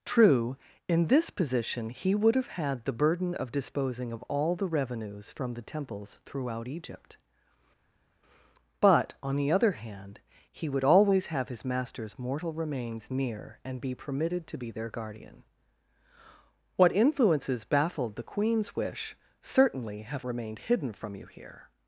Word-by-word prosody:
True, 135 - +6 0.3
in 170 -1 +3
this 310 +6 +5
position 125 - -1
he 190 - 0
would 225 +3 +5
have 260 -8 -1
had 135 -6 -2
the 135 - -1
burden 170 +8 +1
of 125 - -5
disposing 130 -3 -3
of 115 - -8
all 150 +5 0
the 195 +2 -1
revenues 115 - -4
from 125 -2 -5
the 120 - -8
temples 115 -6 -8
throughout 120 -4 -5
Egypt; 165 +6 -10 1.6
but, - - +6
on 135 0 -1
the 145 +2 +1
other 200 +2 +5
hand, 100 - -12 0.3
he 160 - -6
would 135 -1 -1
always 190 +4 +7
have 135 -6 -2
his 125 0 -8
master's 125 -4 -4
mortal 140 +7 -3
remains 130 -8 -5
near 130 -5 -4
and 130 -1 -7
be 130 0 -3
permitted 160 +6 -3
to - - -7
be 120 -2 -7
their 115 0 -6
guardian. 110 -1 -10 1.3
What 180 -1 +7
influences 180 - +3
baffled 145 -7 +1
the 120 - -7
Queen's 215 - -1
wish - - -4 0.3
certainly 125 - +2
have 130 +3 -7
remained 120 -3 -5
hidden 150 - 0
from 105 0 -9
you 100 - -12
here." - - -17
135 Hz, 150 wpm, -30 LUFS, 115-170 Hz, 1.6 s, always